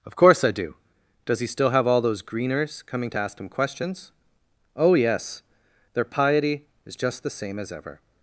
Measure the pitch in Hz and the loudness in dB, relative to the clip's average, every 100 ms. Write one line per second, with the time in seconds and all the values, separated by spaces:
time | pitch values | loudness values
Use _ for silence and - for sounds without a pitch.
0 | - - 180 175 123 104 82 - _ _ | -16 6 8 8 2 -2 -8 -12 _ _
1 | _ _ - 117 120 - 135 131 120 123 | _ _ -4 -4 -4 0 2 2 4 2
2 | 117 101 - 113 127 135 151 - - 123 | 2 -4 -8 -6 -4 -4 -6 -10 -10 -8
3 | 120 104 104 - 95 - 135 - 175 185 | -6 -6 -6 -8 -10 -4 -4 -4 -8 -8
4 | - _ _ _ _ _ _ - 165 170 | -16 _ _ _ _ _ _ 2 4 6
5 | 117 101 - - _ _ _ _ _ - | 4 0 -6 -16 _ _ _ _ _ -6
6 | 117 - 139 147 147 147 _ _ - - | -4 0 2 2 0 -4 _ _ -20 -6
7 | 127 - 147 - 101 101 98 82 76 71 | -4 -4 -10 -8 -8 -8 -10 -12 -14 -18
8 | _ _ | _ _